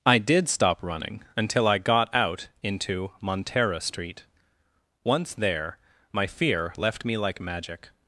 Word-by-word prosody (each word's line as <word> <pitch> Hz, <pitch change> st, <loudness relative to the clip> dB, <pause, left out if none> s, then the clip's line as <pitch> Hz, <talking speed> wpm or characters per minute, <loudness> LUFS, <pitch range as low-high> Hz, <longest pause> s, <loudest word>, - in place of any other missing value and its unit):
I 125 Hz, -1 st, +9 dB
did 160 Hz, -, +4 dB
stop -, -, +3 dB
running -, -, -7 dB
until 110 Hz, +1 st, +3 dB
I 105 Hz, -1 st, +6 dB
got 115 Hz, +4 st, +4 dB
out -, -, +1 dB
into 95 Hz, -1 st, -3 dB
Montera 95 Hz, -1 st, 0 dB
Street. 85 Hz, 0 st, -6 dB, 0.8 s
Once 160 Hz, +2 st, +1 dB
there, 90 Hz, -7 st, -2 dB, 0.4 s
my -, -, +1 dB
fear 85 Hz, +1 st, 0 dB
left 110 Hz, +1 st, -1 dB
me 115 Hz, -2 st, -1 dB
like 100 Hz, -3 st, -3 dB
magic. 85 Hz, -1 st, -8 dB
100 Hz, 140 wpm, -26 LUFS, 90-115 Hz, 0.8 s, I